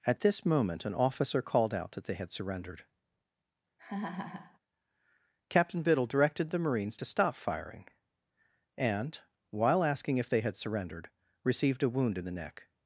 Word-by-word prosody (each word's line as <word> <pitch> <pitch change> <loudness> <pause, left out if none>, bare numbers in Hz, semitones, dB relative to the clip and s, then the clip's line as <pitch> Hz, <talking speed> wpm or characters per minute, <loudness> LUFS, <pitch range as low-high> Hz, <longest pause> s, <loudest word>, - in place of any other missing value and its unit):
At 125 - +1
this 205 -1 +4
moment 115 - +1
an 105 - -4
officer 130 +1 +2
called 110 -2 +2
out 90 -3 -4
that - - -11
they - - -4
had - - -9
surrendered. 95 -2 -6 2.6
Captain 175 -1 +3
Biddle 155 -6 +4
directed 150 +5 +2
the 175 - 0
marines 115 -10 -1
to - - -6
stop - - +3
firing - - -7 0.9
and, 125 +10 -1 0.3
while 115 +12 +4
asking 140 -3 +1
if 120 0 -2
they 110 - +3
had 110 -4 -3
surrendered, 90 -7 -5 0.4
received 135 +1 +2
a 135 - +5
wound 120 -6 0
in 90 - -6
the 90 - -6
neck. 80 -4 -10
125 Hz, 150 wpm, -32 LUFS, 100-145 Hz, 2.6 s, a